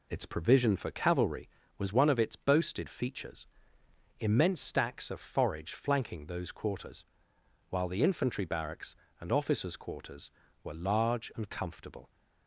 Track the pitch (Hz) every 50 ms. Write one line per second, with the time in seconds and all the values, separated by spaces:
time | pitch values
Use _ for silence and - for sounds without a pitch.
0 | _ _ 80 - - - - 87 85 110 131 131 123 113 98 - - 82 - -
1 | - 165 170 147 117 85 76 67 76 - _ _ _ _ _ - 101 92 98 120
2 | 143 156 135 117 113 - - - _ - 143 160 156 - - - 85 - - -
3 | 123 127 - - - - - - - - _ - - _ _ _ _ _ - _
4 | _ _ _ _ 110 104 104 120 151 190 185 - - - - 143 120 120 - -
5 | - - 98 - - - - 139 127 107 82 78 78 - - - - - 143 139
6 | 123 - - 78 73 82 87 90 90 - - - - 107 98 90 - 71 65 -
7 | - _ _ _ _ _ _ _ _ _ _ _ _ _ - 92 92 90 90 98
8 | 123 185 180 - 127 127 - - 95 82 90 82 80 76 78 - - - - _
9 | _ _ _ _ 87 87 113 143 143 - 110 - - 90 - - - - 80 73
10 | - - 71 73 - - _ _ _ _ _ _ _ 80 78 80 85 95 104 110
11 | 113 117 120 117 - - - - 107 - - - 95 85 - - - - - 64
12 | 64 _ _ _ _ _ _ _ _